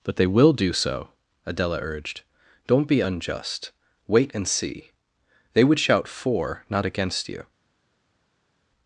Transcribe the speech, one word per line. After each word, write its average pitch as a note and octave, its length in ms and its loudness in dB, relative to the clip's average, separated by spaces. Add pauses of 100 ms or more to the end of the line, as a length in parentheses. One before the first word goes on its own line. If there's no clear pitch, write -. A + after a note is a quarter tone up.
'But - 120 -4
they F#2 120 4
will B2 260 6
do G2 200 0
so,' C2 360 -4 (360)
Adela F2 360 -4
urged. D2+ 400 -10 (440)
'Don't C#3+ 220 2
be C3+ 140 2
unjust. - 720 -6 (340)
Wait B2 280 4
and G2+ 140 -4
see. - 440 -6 (640)
They A2+ 100 6
would D3 160 4
shout G#2 260 2
for, E2 640 -4
not G2 160 0
against F#2 420 -4
you. - 180 -12 (1400)